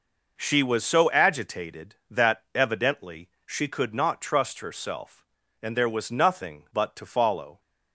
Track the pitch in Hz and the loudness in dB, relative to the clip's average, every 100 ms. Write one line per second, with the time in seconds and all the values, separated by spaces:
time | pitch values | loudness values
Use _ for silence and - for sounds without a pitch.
0 | _ _ _ _ - 147 131 117 - 170 | _ _ _ _ 2 2 4 0 4 4
1 | 165 143 180 147 98 92 85 78 87 _ | 4 4 4 2 -8 -8 -10 -12 -18 _
2 | _ 104 113 110 _ 120 131 107 127 147 | _ 2 2 2 _ 0 0 2 0 -2
3 | 90 82 87 _ - - 147 - 120 110 | -10 -14 -18 _ -12 -6 -6 -2 -4 0
4 | 160 - - 147 127 - 92 - - 76 | -2 -2 0 0 0 -6 -12 -10 -8 -8
5 | - _ _ _ _ _ 113 117 120 110 | -10 _ _ _ _ _ -6 -2 0 -2
6 | - 123 180 180 85 76 _ 110 107 - | -4 2 2 0 -12 -12 _ -2 -2 -4
7 | 92 123 117 90 71 87 _ _ _ | -6 0 2 0 -8 -18 _ _ _